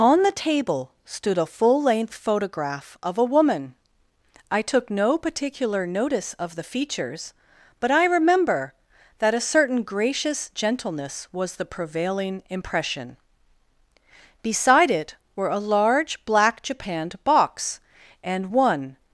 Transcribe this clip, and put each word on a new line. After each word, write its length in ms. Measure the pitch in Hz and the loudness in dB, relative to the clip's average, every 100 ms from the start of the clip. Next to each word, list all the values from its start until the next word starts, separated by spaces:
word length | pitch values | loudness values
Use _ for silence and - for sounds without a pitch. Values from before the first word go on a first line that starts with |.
On 220 | 226 330 | 6 6
the 80 | 392 | 4
table 640 | - 320 294 233 139 127 _ | 0 -2 0 0 -4 -6 _
stood 320 | - - 208 180 | -16 -6 -2 0
a 80 | |
full 340 | 160 - 226 277 | 0 2 4 4
length 360 | 285 220 226 | 2 0 -2
photograph 840 | - - 208 196 - 143 143 - - | -6 -2 0 -2 -4 -6 -6 -14 -8
of 160 | 180 185 | -6 0
a 100 | 247 | 4
woman 460 | 294 302 175 135 - _ _ _ _ _ - _ | 4 4 2 -6 -16 _ _ _ _ _ -20 _
I 140 | 208 | -4
took 260 | 220 247 240 | 2 0 0
no 300 | 196 214 320 | 0 2 2
particular 640 | 320 - 285 - 240 202 | -2 -6 -8 -4 -4 -2
notice 480 | 175 185 277 247 - - | -2 -2 -2 -2 -6 -8
of 160 | 175 | -8
the 80 | 165 | -8
features, 720 | - 247 285 - 127 156 - _ _ _ _ _ | -8 -6 -6 -6 -6 -8 -16 _ _ _ _ _
but 120 | 247 | 0
I 140 | 294 | 2
remember, 680 | 349 349 320 370 311 160 135 _ _ _ _ _ | 4 4 4 4 2 0 -4 _ _ _ _ _
that 160 | 214 | 0
a 120 | 233 - | 0 2
certain 360 | 311 269 254 | 2 2 0
gracious 680 | 214 202 226 277 302 294 - | -2 -2 -2 -2 -4 -6 -8
gentleness 720 | - 214 247 202 156 139 - - | -4 -2 -2 -4 -6 -8 -12 -10
was 260 | 180 185 - | -6 -6 -6
the 120 | 175 | -10
prevailing 720 | - 165 160 180 196 190 190 _ | -6 -6 -4 -2 -2 -4 -6 _
impression. 680 | 185 - 175 156 147 123 123 _ _ _ _ _ _ _ _ _ - - _ | -10 -4 -4 -4 -8 -12 -16 _ _ _ _ _ _ _ _ _ -20 -20 _
Beside 480 | 226 214 - 269 339 | -6 -2 4 4 4
it 280 | 170 151 - _ | 0 -4 -14 _
were 140 | - 190 | -6 -2
a 100 | 202 | -2
large 680 | 208 208 214 269 320 - | 0 2 4 2 -2 -10
black 380 | - 214 214 - | 0 4 4 2
japanned 600 | - 262 214 165 165 190 | -10 -8 -6 -6 -6 -4
box 560 | - 294 160 - - - _ _ - _ | 2 4 2 -2 -10 -10 _ _ -20 _
and 300 | 180 185 190 | -6 -6 -2
one 440 | 240 262 156 135 135 _ | 2 2 0 -6 -14 _